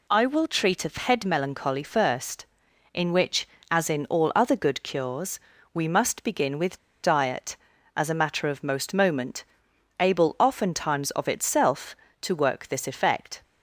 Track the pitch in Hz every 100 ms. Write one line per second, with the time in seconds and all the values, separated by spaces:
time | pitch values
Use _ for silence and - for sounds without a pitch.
0 | _ 208 254 302 320 - 190 185 - -
1 | - 247 196 160 139 135 139 135 147 226
2 | 180 127 - - - _ _ _ _ -
3 | 175 180 - - - _ _ 165 160 151
4 | 143 170 156 - 240 254 147 131 - 143
5 | 127 131 185 - _ _ _ 170 160 180
6 | 240 - - - 139 143 180 - _ _
7 | 180 151 131 127 - - _ _ _ -
8 | 151 160 156 - 151 139 143 139 - 190
9 | 190 143 127 - - _ _ _ _ -
10 | 185 175 160 - 262 - 196 160 - 143
11 | 139 - 147 - - 202 160 135 - -
12 | _ _ - 170 139 - - 135 - -
13 | 180 123 - - _ _